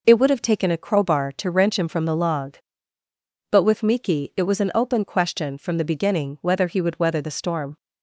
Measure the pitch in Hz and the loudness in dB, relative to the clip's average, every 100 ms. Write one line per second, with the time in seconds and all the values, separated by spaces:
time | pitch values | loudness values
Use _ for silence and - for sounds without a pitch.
0 | - 226 269 269 - 214 180 165 - 202 | 6 6 4 2 0 0 0 -2 0 0
1 | 185 147 139 - 185 175 202 202 170 170 | 2 0 -2 -6 -2 0 0 0 -4 -2
2 | 160 160 170 151 135 - _ _ _ _ | -2 0 -2 -2 -6 -14 _ _ _ _
3 | _ _ _ _ _ 208 196 220 214 240 | _ _ _ _ _ 4 4 2 0 0
4 | - 151 143 - 185 196 196 - 247 233 | 0 -2 -2 -4 -2 0 0 0 0 -2
5 | 202 - 175 - 147 139 - 165 156 151 | 0 -2 -2 -4 -6 -6 -4 -2 -2 -2
6 | 196 185 139 143 175 185 175 190 170 160 | 0 -2 -4 -6 -2 0 0 0 -2 0
7 | 165 160 151 - 180 165 143 147 _ _ | -2 0 -6 -6 -6 -6 -6 -12 _ _